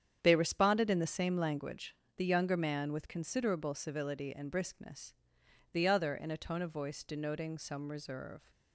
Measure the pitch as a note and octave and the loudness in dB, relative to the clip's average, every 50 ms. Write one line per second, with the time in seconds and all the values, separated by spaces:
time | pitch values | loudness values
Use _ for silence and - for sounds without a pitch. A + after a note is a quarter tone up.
0 | _ _ _ _ - E3+ E3+ D#3 E3+ - - - G3 G3+ G#3+ G#3+ A3+ G#3 F#3+ F3 | _ _ _ _ 8 8 8 8 6 0 4 4 4 6 6 4 4 4 4 2
1 | E3 E3 - - F3+ F3+ F3+ F3+ E3 D#3 D3 C#3 - - - - - - - _ | 2 0 0 -2 0 0 2 2 2 0 0 -2 -4 -6 -8 -8 -12 -14 -14 _
2 | _ _ _ - F#3 F3+ F3+ F3 F3+ F3+ F#3 F3 E3 D3+ D3 C#3+ C#3+ D3 D3 D3+ | _ _ _ -4 0 4 4 4 4 4 2 2 2 0 0 0 -2 -2 -2 -4
3 | - - - F3 D#3+ - - B3+ A#3+ A3 F#3 D#3+ D#3 D3 C#3+ - - D#3+ C#3 D3+ | -6 -6 -6 -6 -6 -2 -2 0 0 2 0 0 0 -4 -4 -4 -6 -4 -4 -2
4 | C#3+ C#3+ C#3+ C#3 C#3 C#3 - - C#3+ C#3+ - F#3 F3 - - _ - - C3+ - | -2 -2 -4 -4 -6 -6 -6 -8 -8 -4 -2 -2 -4 -4 -8 _ -14 -14 -14 -14
5 | - - _ _ _ _ _ _ _ _ - - _ _ - E3+ E3+ F#3 G3+ G3 | -16 -18 _ _ _ _ _ _ _ _ -20 -20 _ _ -2 2 4 4 4 4
6 | E3+ D3 C#3+ - - D#3+ D#3 - - - E3 F3 F3+ E3 D#3 D3+ C#3+ C#3 D3+ - | 2 0 -2 -4 -4 -6 -6 -6 -4 -6 -4 -4 -4 -4 -4 -4 -4 -4 -6 -8
7 | - - D#3 D3 D3+ D3+ D3+ D3+ D#3+ D#3+ D#3+ D#3 - - D3 C#3+ D3 D3 D3+ D3 | -8 -8 -6 -4 -2 -4 -4 -4 -4 -6 -6 -8 -8 -8 -8 -6 -6 -6 -8 -8
8 | C#3+ - C3 C3 C3 - - C3+ _ _ _ _ _ _ | -8 -8 -8 -8 -8 -10 -12 -16 _ _ _ _ _ _